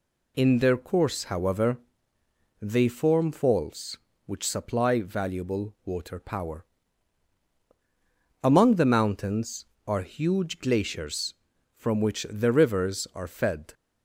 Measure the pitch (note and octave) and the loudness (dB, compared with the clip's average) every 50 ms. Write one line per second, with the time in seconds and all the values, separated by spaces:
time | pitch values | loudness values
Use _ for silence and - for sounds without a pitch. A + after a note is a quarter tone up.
0 | _ _ _ _ _ _ _ C3 C3 C3 B2+ A#2+ B2+ C3 B2+ B2 - - - F3+ | _ _ _ _ _ _ _ 2 4 4 4 4 4 2 2 2 -2 -2 2 2
1 | E3 C3 - - - - G2 F2+ F2+ F#2+ F#2+ G2+ A2 A#2+ B2 B2+ _ _ _ _ | 2 2 0 -6 -8 -6 -4 -2 0 0 0 2 0 0 0 -4 _ _ _ _
2 | _ _ _ _ _ _ _ _ _ _ _ _ G#2+ G2+ A2 B2 B2 A#2+ A#2+ - | _ _ _ _ _ _ _ _ _ _ _ _ -10 -2 2 2 2 2 0 0
3 | - D#3 D#3+ E3 E3 D#3+ - - - C3 A2 F2+ D2+ D#2+ - - - - - _ | 2 2 2 2 2 -2 -2 0 2 2 2 2 -2 -6 -12 -14 -14 -16 -16 _
4 | _ _ _ _ _ - G2+ - - - - G#2 - - - A#2+ A#2+ B2 B2 A#2+ | _ _ _ _ _ -12 -10 -6 -6 -6 -6 -6 -8 -4 -2 0 2 2 2 0
5 | G2 F2+ - G#2+ G2 F#2+ F#2 F#2 F2+ F2+ F#2+ G2+ G#2 G#2 _ _ _ G2 F#2 F2 | -2 -4 -6 -4 -4 -4 -4 -6 -4 -4 -4 -4 -4 -8 _ _ _ -6 -6 -6
6 | - - F#2 E2+ _ - - G2+ F2 D#2+ D#2 D#2+ - _ _ _ _ _ _ _ | -6 -10 -14 -14 _ -8 -8 -6 -6 -8 -10 -12 -16 _ _ _ _ _ _ _
7 | _ _ _ _ _ _ _ _ _ _ _ _ _ _ _ _ _ _ _ _ | _ _ _ _ _ _ _ _ _ _ _ _ _ _ _ _ _ _ _ _
8 | _ _ _ _ _ _ _ _ - C3+ C#3 E3+ A3 B3+ A3+ F3 D3+ B2+ A#2+ A2+ | _ _ _ _ _ _ _ _ 2 6 6 6 6 6 4 4 4 4 4 4
9 | A2 G#2 G2 - - G2 G2+ A2 A2+ - - - - _ _ _ _ - G#2 G2 | 2 0 -2 -4 -4 -4 -4 -4 -4 -6 -12 -16 -18 _ _ _ _ -4 -4 -4
10 | F#2 - - - D3+ E3+ F#3 F#3+ F#3 E3 - _ - B2+ B2 A2 G2 - - - | -4 -8 -8 -4 -2 -2 0 -2 -2 -4 -8 _ 0 0 2 2 0 -2 -6 -8
11 | D#2+ D2+ - - - - - _ _ _ _ _ _ _ _ _ - A#2 A2+ G#2+ | -10 -8 -8 -8 -8 -8 -10 _ _ _ _ _ _ _ _ _ -2 0 0 2
12 | G#2+ G#2+ G2+ - - F2+ G#2 G#2 A#2 A#2 A#2 D3 D#3+ B2+ G#2 F#2 F#2 F#2+ G2 - | 0 0 -2 -4 -10 -10 -4 0 0 4 6 4 4 4 2 -2 -2 -2 -4 -8
13 | - - _ - F2+ E2+ - - B2 G#2+ E2+ D2+ D2+ - - _ _ _ _ _ | -10 -12 _ -12 -12 -12 -4 -2 -2 -2 -2 -4 -12 -18 -20 _ _ _ _ _